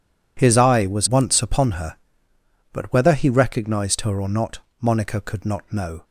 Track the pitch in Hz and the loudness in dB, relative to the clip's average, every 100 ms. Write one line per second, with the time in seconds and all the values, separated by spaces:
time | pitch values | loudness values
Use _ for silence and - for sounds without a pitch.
0 | _ _ _ - 127 113 127 120 95 104 | _ _ _ 2 4 6 4 4 0 -2
1 | 101 131 120 - - - 131 85 80 - | 0 0 2 -2 0 0 0 -2 -8 -12
2 | _ _ _ _ _ _ _ - - 127 | _ _ _ _ _ _ _ -12 -2 2
3 | 143 147 143 120 123 127 107 107 101 - | 4 4 2 2 2 -2 -4 -4 -2 -4
4 | 110 98 98 104 113 - _ _ 117 110 | -4 -4 -4 -4 -4 -8 _ _ -2 0
5 | 104 104 - 98 107 101 _ 104 90 80 | -2 -6 -6 -8 -6 -6 _ -6 -6 -10
6 | _ | _